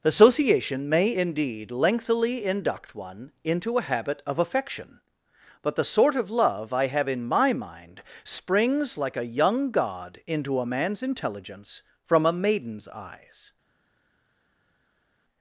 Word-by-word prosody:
Association 210 - +6
may 180 +9 +3
indeed 150 - -3
lengthily 230 - 0
induct 195 +1 -3
one 100 +10 -13
into 175 +9 -1
a 245 - 0
habit 145 - -3
of 140 +4 -5
affection, 265 +11 -3 0.6
but - - -3
the - - +1
sort 295 - +5
of 230 -6 -2
love 220 - +1
I 130 +1 +1
have 140 +1 -1
in 125 -3 -4
my 265 - +4
mind 85 - -10 0.2
springs 245 - +1
like 135 -3 -4
a 120 - -3
young 190 - +1
god 90 - -3
into 140 -5 -2
a 125 - -3
man's 175 - -2
intelligence 100 - -6 0.2
from 160 -1 +3
a 165 - +5
maiden's 175 - -2
eyes. - - -11
160 Hz, 130 wpm, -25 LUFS, -, 0.6 s, Association